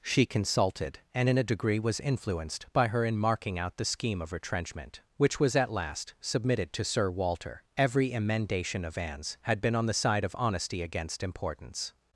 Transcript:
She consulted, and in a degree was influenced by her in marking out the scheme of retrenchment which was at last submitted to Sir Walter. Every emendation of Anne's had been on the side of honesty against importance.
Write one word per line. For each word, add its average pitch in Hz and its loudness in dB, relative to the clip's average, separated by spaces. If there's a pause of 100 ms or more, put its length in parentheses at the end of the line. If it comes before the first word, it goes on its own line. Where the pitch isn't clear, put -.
She - 4
consulted, 95 0 (160)
and 127 2
in 127 6
a 131 4
degree 107 2
was 110 0
influenced 90 -2
by 127 6
her 117 0
in 113 0
marking 107 0
out 90 -4
the 110 -2
scheme 107 -2
of 82 -6
retrenchment 82 -6 (160)
which 143 2
was 139 2
at 131 2
last 85 -6
submitted 110 0
to 110 -4
Sir 101 0
Walter. 90 -2 (160)
Every 135 4
emendation 104 0
of 82 -6
Anne's 76 -6
had 110 0
been 117 2
on 113 2
the 110 2
side 104 2
of 98 -4
honesty 101 -2
against 82 -6
importance. 90 -6 (220)